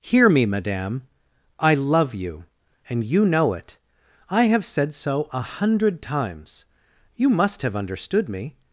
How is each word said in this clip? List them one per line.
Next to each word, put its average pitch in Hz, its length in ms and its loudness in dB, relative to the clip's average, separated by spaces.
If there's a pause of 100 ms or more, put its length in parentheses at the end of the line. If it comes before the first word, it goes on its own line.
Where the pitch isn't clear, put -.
"'Hear 240 260 6
me, 135 180 6
madame. 101 560 -4 (560)
I 156 160 4
love 139 400 0
you, 85 300 -8 (440)
and 120 140 -2
you 160 220 2
know 156 280 2
it; - 240 -12 (520)
I 220 160 2
have 220 200 0
said 147 300 -2
so 147 380 -4
a 131 80 -4
hundred 208 600 0
times; 98 640 -6 (520)
you 269 120 2
must 202 340 0
have 113 120 -2
understood 104 540 -2
me. 104 260 -8 (180)